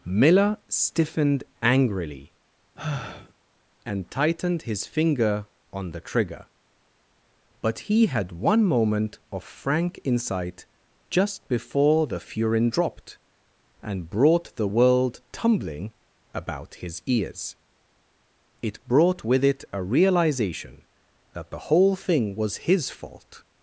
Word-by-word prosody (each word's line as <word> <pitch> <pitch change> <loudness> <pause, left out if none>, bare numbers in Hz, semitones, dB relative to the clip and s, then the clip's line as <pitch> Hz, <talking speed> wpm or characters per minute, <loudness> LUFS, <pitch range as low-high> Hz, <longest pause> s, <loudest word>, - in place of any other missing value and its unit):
Miller 175 - +5
stiffened 150 -4 +1 0.2
angrily, 95 - +1 1.6
and 100 -4 -5
tightened 165 +3 0
his 105 -4 -3
finger 115 -10 0 0.3
on 95 -3 -6
the 85 0 -10
trigger. - - -3 1.2
But 110 0 -1
he 225 +1 +6
had 95 - -3
one 205 - +2
moment 110 - +1
of - - -6
frank 165 +7 -2
insight 95 -9 -3 0.4
just 195 +2 0
before 145 +6 +2
the - - -5
furin 115 +1 0
dropped - - -3 0.6
and 95 -5 -7
brought 155 +8 +3
the 110 -3 0
world 125 +4 +3
tumbling 110 - -1 0.4
about - - -8
his 85 -2 -8
ears. 115 -8 -2 1.1
It 110 -2 -6
brought 170 +7 +4
with 130 +4 +2
it 140 0 +2
a 100 -2 -4
realization 145 - +1 0.5
that - - -11
the - - -11
whole 190 +5 +5
thing 135 - 0
was 110 -2 -3
his 175 -5 +3
fault. - - -16
125 Hz, 110 wpm, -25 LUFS, 105-160 Hz, 1.6 s, he